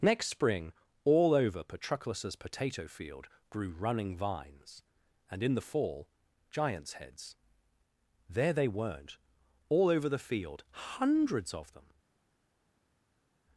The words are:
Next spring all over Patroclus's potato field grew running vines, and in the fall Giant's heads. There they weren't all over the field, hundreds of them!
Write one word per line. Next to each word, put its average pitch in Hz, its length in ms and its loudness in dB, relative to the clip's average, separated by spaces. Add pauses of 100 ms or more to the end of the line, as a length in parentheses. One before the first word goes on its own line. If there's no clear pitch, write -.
Next 226 260 4
spring 90 460 0 (300)
all 160 320 6
over 101 280 2
Patroclus's - 720 -6
potato - 520 -6
field 73 400 -12 (240)
grew 104 180 -4
running 98 480 -2
vines, 76 640 -6 (480)
and 95 140 -4
in 131 100 2
the 113 80 0
fall 85 480 -4 (400)
Giant's 127 440 -4
heads. - 420 -16 (920)
There 127 260 2
they 143 140 4
weren't 95 500 -4 (520)
all 180 200 6
over 151 200 4
the 135 100 0
field, 90 520 -4
hundreds 262 800 2
of 80 200 -8
them! - 200 -20 (1600)